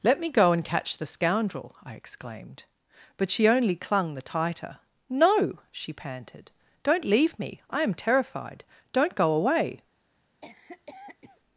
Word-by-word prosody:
"Let 250 +5 +4
me 335 -1 -3
go 205 - +6
and 170 -2 0
catch - - -2
the 155 - -7
scoundrel!" 190 +7 -2
I - - -13
exclaimed; 410 - -14 0.5
but 195 -1 -1
she 215 +4 +4
only 225 -5 +3
clung 180 -3 -2
the 130 - -9
tighter. 165 +2 -5 0.3
"No," 345 +10 +3
she 155 - -9
panted, 130 -6 -13 0.3
"don't 310 +4 +1
leave 275 +12 +3
me! - - -9
I - - -1
am 210 - 0
terrified! 245 +9 -2 0.3
Don't 285 +7 +2
go 160 - +2
away!" 160 - 0
210 Hz, 140 wpm, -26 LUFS, 165-275 Hz, 0.5 s, go